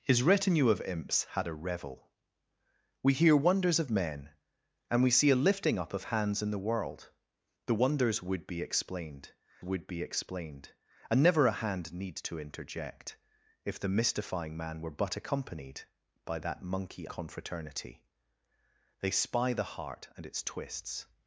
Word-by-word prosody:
His 125 -2 +4
retinue 180 - +5
of 105 - +3
imps 85 -4 0
had - - -1
a 85 - -4
revel. 80 -5 -7 0.9
We 135 +1 +6
hear 160 +2 +7
wonders 175 +3 +4
of 150 -7 -2
men, 75 -8 -2 0.6
and 120 +1 +4
we 130 - +5
see 145 +4 +8
a 135 - +8
lifting 195 - +3
up 90 0 -5
of 100 0 -4
hands 105 -2 0
in 105 - -1
the 100 -2 -3
world. 115 -1 -3 0.6
The 115 - +3
wonders 125 -4 +2
would 90 -3 -4
be 85 -1 -4
explained 80 -6 -3 0.3
would 90 -3 -4
be 85 -1 -4
explained, 80 -6 -6 0.4
and 130 +5 +5
never 160 -6 +7
a - - +4
hand 90 -6 -4
need 90 -2 -7
to 85 - -5
interject, 75 -1 -9 0.5
if - - -5
the 100 - -2
mystifying 95 -6 0
man 80 0 -7
were 80 -2 -6
but - - -2
accompanied 85 - -5 0.4
by - - -3
that - - -5
monkey 95 0 -6
confraternity. 80 -3 -8 1.0
They 95 - 0
spy 125 +4 +2
the - - -3
heart - - -9
and - - -12
its - - -4
twists. - - -6
95 Hz, 160 wpm, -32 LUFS, 85-125 Hz, 1.0 s, see